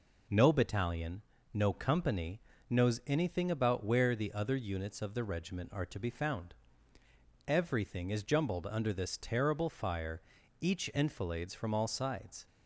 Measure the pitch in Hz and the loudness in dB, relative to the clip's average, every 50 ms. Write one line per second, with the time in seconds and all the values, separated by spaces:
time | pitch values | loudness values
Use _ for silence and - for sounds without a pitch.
0 | _ _ _ _ _ - 104 101 120 156 156 139 113 - - 101 92 85 85 82 | _ _ _ _ _ 0 6 8 8 8 8 6 2 2 2 0 0 0 0 -4
1 | 82 82 90 101 - _ _ _ _ _ - 104 104 101 92 - - - 147 175 | -4 -6 -8 -10 -12 _ _ _ _ _ 0 2 2 2 2 0 0 2 2 2
2 | 170 160 110 90 80 82 98 - - - - - - - 123 123 120 123 113 117 | 2 0 0 0 -2 -4 -6 -10 -16 -20 -20 -20 -6 0 2 4 4 4 2 0
3 | - - 139 156 175 175 - 180 175 180 175 135 127 120 123 - 104 101 117 123 | -4 -2 0 0 0 0 0 -2 0 0 0 2 2 2 2 2 0 2 2 4
4 | 127 123 120 107 107 98 - 104 104 113 135 135 120 101 98 95 95 104 - - | 4 2 2 0 -2 -4 -2 -4 -2 0 -2 -2 -2 -4 -4 -2 -4 -4 -6 -6
5 | 107 98 104 123 117 101 87 85 82 - 92 90 87 - - 98 90 - - 101 | -8 -4 -4 -4 -4 -2 -4 -4 -4 -6 -6 -6 -6 -6 -6 -6 -6 -6 -6 -6
6 | 110 120 - - 151 151 135 92 87 87 - - - - - _ - _ _ - | -6 -6 -4 -4 -4 -4 -4 -6 -8 -14 -18 -20 -20 -20 -20 _ -20 _ _ -20
7 | - _ - _ _ - _ _ _ - 147 175 175 170 - 113 101 - - 92 | -20 _ -20 _ _ -20 _ _ _ 2 2 2 2 2 0 0 0 -2 -4 -6
8 | 87 92 107 107 101 - 143 156 160 117 95 87 82 98 104 113 110 110 98 92 | -4 -2 -2 -4 0 2 2 2 2 0 -2 -4 -4 -2 -2 0 0 0 0 0
9 | 92 - - - - - 113 120 135 151 151 143 165 160 - - - 95 85 82 | -2 -4 -4 -8 -6 -2 0 0 2 0 0 0 -2 -4 -2 -4 -2 -2 -2 -2
10 | 80 80 82 80 - - - - _ _ _ _ 156 175 196 180 - - - 139 | -4 -6 -6 -8 -12 -18 -20 -20 _ _ _ _ -2 -2 -2 -2 -4 -4 0 0
11 | 147 151 - - 101 85 82 82 85 92 - - - 107 107 107 110 - - - | 0 0 -2 -4 -4 -2 -2 -4 -4 -6 -8 -6 -4 -2 0 0 0 -2 -2 -4
12 | 131 135 123 - - 98 - - - _ _ _ _ | -4 -4 -6 -8 -10 -14 -16 -18 -18 _ _ _ _